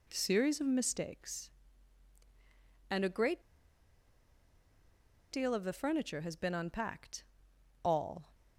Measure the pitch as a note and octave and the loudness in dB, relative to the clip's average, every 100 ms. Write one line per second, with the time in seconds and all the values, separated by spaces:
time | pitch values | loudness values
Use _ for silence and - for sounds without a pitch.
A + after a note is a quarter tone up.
0 | _ - - F#3+ C#4 D4 C#4 B3+ B3 - | _ -4 2 4 4 2 2 2 2 -2
1 | D3+ - - - - - - - - - | -4 -8 -12 -12 -12 -20 -20 -20 -20 -20
2 | - - - - - - - - - F#3+ | -20 -20 -20 -20 -20 -20 -20 -20 -4 0
3 | F#3+ F3+ B3+ F4 - - - _ - - | 0 2 2 0 -8 -20 -20 _ -20 -20
4 | - - - - - - - - - - | -20 -20 -20 -20 -20 -20 -20 -20 -20 -20
5 | - - - C#4 B3+ A3+ F#3 F3+ C#4 D#4+ | -20 -20 -8 -2 0 2 0 -2 0 0
6 | - D3 E3 D#3+ F3+ F3 E3+ G#3+ A3 - | -2 -4 -6 -2 -2 0 -2 -4 -6 -6
7 | - - - - - - - - F3 D#3 | -14 -14 -14 -20 -20 -20 -20 -2 2 2
8 | - - - - _ | 0 -8 -14 -20 _